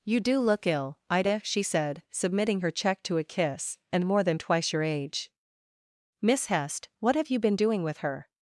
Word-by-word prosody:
"You 230 +3 +2
do 255 +4 +2
look 210 -5 +2
ill, 145 -4 -1
Ida," 200 +4 +2
she 205 - 0
said 165 -4 -1
submitting 200 +1 0
her 170 -2 0
check 190 +3 0
to 175 -3 -1
a 160 - +1
kiss, 155 -3 -2
"and 180 0 +1
more 200 +2 +3
than 170 -4 +1
twice 165 -1 +1
your 155 -1 0
age. 155 0 -3 0.9
Miss 245 +5 +3
Hest, 155 -8 -2
what 245 +4 +3
have 315 0 0
you 255 -1 +1
been 215 -3 +3
doing 210 -2 +2
with 155 0 -4
her?" 140 -3 -5
185 Hz, 200 wpm, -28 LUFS, 160-215 Hz, 0.9 s, more